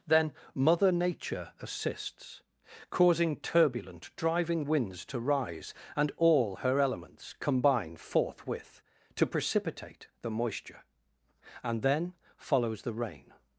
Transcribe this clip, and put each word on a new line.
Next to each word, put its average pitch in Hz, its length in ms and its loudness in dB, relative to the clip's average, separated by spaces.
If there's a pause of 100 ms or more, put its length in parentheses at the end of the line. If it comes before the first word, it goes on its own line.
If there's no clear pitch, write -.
Then 156 260 4 (200)
"Mother 165 380 4
Nature" 170 720 -2
assists, - 800 -8 (480)
causing 165 500 4
turbulent, 117 760 0
driving 165 500 0
winds 123 400 -2
to 127 140 -4
rise, 117 540 -2 (220)
and 147 220 0
all 139 400 4
her 131 220 0
elements 113 540 -4
combine 123 640 2
forthwith, - 840 -4 (340)
to 165 100 2
precipitate - 800 -4 (140)
the 117 80 -4
moisture; 110 540 -6 (800)
and 117 180 -2
then 156 340 0 (220)
follows 117 460 0
the 113 100 -4
rain. 107 400 -6 (240)